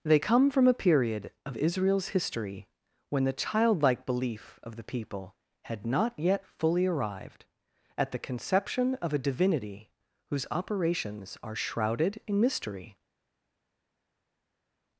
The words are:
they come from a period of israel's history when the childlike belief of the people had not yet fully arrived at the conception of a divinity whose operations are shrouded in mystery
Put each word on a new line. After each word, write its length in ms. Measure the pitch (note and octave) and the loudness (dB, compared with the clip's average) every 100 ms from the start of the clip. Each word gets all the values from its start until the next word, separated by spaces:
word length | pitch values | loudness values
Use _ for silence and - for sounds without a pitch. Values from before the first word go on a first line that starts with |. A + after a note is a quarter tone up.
they 160 | D3+ D3+ | 4 2
come 320 | - A#3+ C#4 | 6 4 6
from 180 | C4+ B3+ | 6 4
a 60 | |
period 600 | B3 F#3+ D3+ A#2 G#2+ G2+ _ | 6 4 4 2 -2 -6 _
of 120 | - B2 | -10 -2
israel's 540 | D#3+ F3+ F#3+ G3 - | 0 2 2 0 0
history 580 | F#3 - A#2 G#2 G2 - _ _ _ _ | -2 -2 -6 -6 -8 -14 _ _ _ _
when 160 | C#3 | 0
the 80 | C3+ | 0
childlike 720 | C3 - G#3+ A#3 F3+ C#3+ B2+ | -2 -2 2 2 4 4 2
belief 540 | - B2 B2 A2 - - | -2 -2 -2 -6 -12 -14
of 140 | A#2+ A2+ | -12 -12
the 60 | |
people 520 | - B2 A2 G2+ F#2+ _ _ _ | -6 -6 -4 -8 -8 _ _ _
had 220 | - A2 A2+ | -8 -6 -2
not 260 | C3+ A#3 - | 0 0 0
yet 260 | E3+ G3 | 0 0
fully 400 | - _ D#3+ F3 | -4 _ 0 2
arrived 600 | F#3 D#3+ G#2+ G2 F#2+ - - _ _ _ _ - | 0 0 -4 -6 -12 -16 -20 _ _ _ _ -4
at 140 | - | -2
the 80 | B2+ | -2
conception 760 | - B2 - F#3+ G3 - B3+ C4 | -6 -8 2 0 2 -2 0 0
of 160 | E3 | -2
a 60 | C#3+ | 0
divinity 720 | C3+ B2+ F#3+ D3+ G#2 G2+ - _ _ _ _ | -2 2 2 2 -4 -12 -16 _ _ _ _
whose 200 | C#3+ - | -6 -2
operations 880 | D#3+ - G3+ E3+ E3+ G#2+ G#2 - - | -4 -2 0 0 0 -4 -8 -12 -12
are 120 | A2 | -8
shrouded 680 | G#2+ - - A2 A#2 E3+ G#3 - | -6 -4 0 0 2 0 -2 -2
in 120 | G3+ | 2
mystery 580 | B3 - - G2 F#2 - _ _ _ _ _ _ _ _ _ _ _ _ _ _ _ _ _ _ _ | 2 0 -6 -8 -12 -20 _ _ _ _ _ _ _ _ _ _ _ _ _ _ _ _ _ _ _